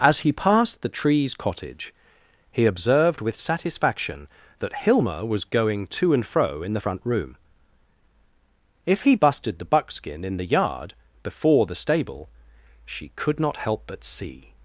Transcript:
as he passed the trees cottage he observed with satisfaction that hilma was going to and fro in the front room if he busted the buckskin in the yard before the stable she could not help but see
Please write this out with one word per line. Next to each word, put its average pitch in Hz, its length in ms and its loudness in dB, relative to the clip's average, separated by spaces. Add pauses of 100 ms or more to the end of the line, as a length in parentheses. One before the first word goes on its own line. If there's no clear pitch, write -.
as 147 200 4
he 151 120 2
passed 214 480 2
the - 80 -4
trees 147 460 0
cottage - 580 -8 (580)
he 117 140 2
observed 123 560 2
with 110 140 -2
satisfaction 127 920 -2 (300)
that - 200 -6
hilma 110 480 2
was 107 180 -2
going 107 440 0
to - 240 0
and 127 140 2
fro 80 380 0
in 101 100 -4
the 110 60 -2
front 98 280 -4
room 98 320 -4 (1500)
if 185 160 0
he 277 140 6
busted 135 440 2
the 90 80 -10
buckskin 90 600 -2
in 95 100 -4
the 90 100 -4
yard 85 480 -2 (300)
before 127 420 2
the 87 80 -8
stable 131 540 -4 (560)
she - 320 -12
could 151 240 -2
not 151 160 -2
help - 300 -4
but 95 180 -12
see 65 480 -8 (140)